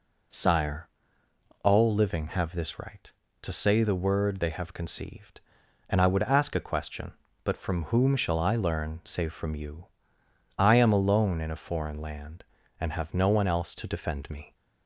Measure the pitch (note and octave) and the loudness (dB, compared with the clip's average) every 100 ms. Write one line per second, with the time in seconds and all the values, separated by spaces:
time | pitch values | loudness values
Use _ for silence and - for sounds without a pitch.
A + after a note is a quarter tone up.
0 | _ _ _ - F#2 E2 D2+ D2+ - _ | _ _ _ 0 2 2 0 -4 -12 _
1 | _ _ _ _ _ _ G2+ G2+ A2+ G#2 | _ _ _ _ _ _ 4 4 4 2
2 | G2+ E2 D#2 F#2 E2+ F2+ D#2+ - - - | 0 0 -2 -2 -2 -2 -6 -8 -14 -16
3 | - _ _ _ - - G#2 G#2+ G#2+ F#2 | -20 _ _ _ -4 0 2 2 2 2
4 | F#2+ G2 G2+ G2 E2+ E2 E2+ - E2+ - | 0 2 0 -2 -4 -4 -8 -6 -6 -4
5 | F2 - - - _ _ _ _ _ F#2 | -6 -12 -20 -20 _ _ _ _ _ 4
6 | F#2 F#2+ - C#3 D3 A2 - D#2 - - | 4 4 2 2 2 -4 -2 -4 -4 -10
7 | E2 - _ _ - F#2 - F2+ D#2 A#2 | -12 -12 _ _ -4 -4 -2 -2 0 2
8 | C3+ C3+ - E2 F2 A#2 F2+ D#2+ D#2 E2 | 2 0 0 0 2 2 0 0 -2 -6
9 | - - E2 - D#2+ D2+ D2 D#2 F2 _ | -6 -4 -4 -4 -6 -4 -8 -12 -18 _
10 | _ _ _ _ _ - G2+ A#2+ A#2 G#2 | _ _ _ _ _ 0 4 6 6 4
11 | G2 G#2 G#2 E2+ D#2+ D#2+ - E2 D2+ D2+ | 4 4 2 0 -4 -6 -4 -4 -4 -6
12 | D#2 D2 D2 E2 - _ _ _ E2+ E2 | -8 -8 -12 -16 -20 _ _ _ -4 -4
13 | D#2 F2+ F#2+ G#2+ G2 E2+ E2+ - F2+ F2+ | -4 2 4 4 2 0 -2 -8 -6 -4
14 | - C#2+ C#2+ D2 - _ _ _ | -4 -6 -8 -12 -12 _ _ _